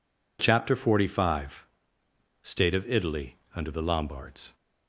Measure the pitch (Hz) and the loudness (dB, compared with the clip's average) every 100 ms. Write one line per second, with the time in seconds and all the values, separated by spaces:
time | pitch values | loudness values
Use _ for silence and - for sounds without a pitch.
0 | _ _ _ - - 113 - 127 117 104 | _ _ _ -2 4 4 2 0 4 4
1 | 98 - 90 76 71 - _ _ _ _ | 2 2 0 0 -6 -16 _ _ _ _
2 | _ _ _ _ - - 90 92 110 123 | _ _ _ _ -10 0 2 2 0 0
3 | 87 76 67 _ _ 85 78 78 82 82 | 0 -4 -6 _ _ -8 -6 -4 0 0
4 | 76 69 73 - - _ _ _ | -2 -8 -14 -14 -16 _ _ _